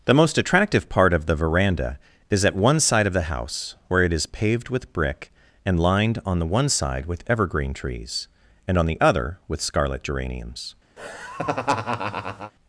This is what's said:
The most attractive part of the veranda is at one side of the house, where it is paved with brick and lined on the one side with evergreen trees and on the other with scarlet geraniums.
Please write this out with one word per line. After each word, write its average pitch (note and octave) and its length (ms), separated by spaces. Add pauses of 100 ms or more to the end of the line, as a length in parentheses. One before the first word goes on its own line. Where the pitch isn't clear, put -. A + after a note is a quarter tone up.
The B2 100
most D3+ 240
attractive F3 500
part F#2 240
of D#2+ 140
the E2 80
veranda D#2+ 640 (320)
is G2 120
at F2+ 120
one B2 240
side A2 260
of F#2+ 80
the E2+ 160
house, - 460 (120)
where F#2 140
it E2+ 120
is D#2 100
paved A2+ 460
with B2+ 240
brick D2 360 (360)
and F2+ 120
lined G2+ 460
on F#2 140
the E2 80
one A#2+ 240
side C2+ 340
with E2+ 220
evergreen D#2+ 480
trees A#1+ 520 (400)
and F#2 120
on E2 80
the E2 120
other F2 480
with D#2+ 140
scarlet C2+ 420
geraniums. B1+ 720 (1900)